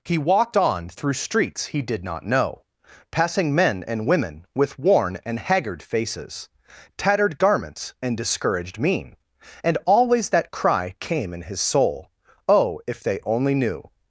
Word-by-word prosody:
He 170 - -1
walked 195 +9 +3
on 90 - +2
through 140 - -3
streets 210 - -1
he 145 -2 -3
did 115 -6 -5
not 85 -3 -8
know, - - 0 0.5
passing 165 -1 +1
men 145 - +3
and 115 0 -4
women 90 - 0
with 140 0 0
worn 130 - +3
and 115 0 -4
haggard 190 +9 -1
faces, 110 0 -5 0.5
tattered 205 -5 +2
garments, 195 +5 +1
and 125 -3 -2
discouraged 90 -5 -2
mien; - - -1 0.5
and 165 0 +2
always 240 +3 +4
that 170 -3 +2
cry 90 +1 0
came 135 - -4
in 85 - -11
his - - -5
soul, - - +1 0.4
"Oh, - - +4
if - - -7
they - - -1
only 125 +6 +1
knew!" 130 -5 -2
140 Hz, 155 wpm, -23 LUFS, -, 0.5 s, always